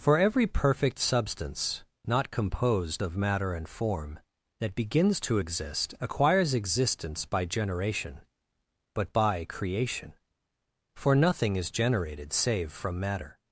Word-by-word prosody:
For 150 +1 +6
every 215 +6 +4
perfect 140 -5 +1
substance, 120 -4 0 0.2
not 125 +4 +1
composed 95 -4 0
of 90 -1 -4
matter 100 -2 0
and 80 -2 -7
form, 80 -9 -4 0.4
that 110 -4 -3
begins 155 - +2
to 110 -4 +1
exist, 80 -5 -2
acquires 155 +1 +3
existence 95 -8 0
by 90 +1 -1
generation, 100 +1 -3 0.7
but - - -3
by 105 -6 +2
creation: 100 +8 -4 0.8
for 140 -1 +3
nothing 140 - +3
is 90 -2 -3
generated 85 -12 -1
save 90 -10 +2
from 90 -1 -5
matter. 100 0 -5
105 Hz, 125 wpm, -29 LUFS, 90-125 Hz, 0.8 s, For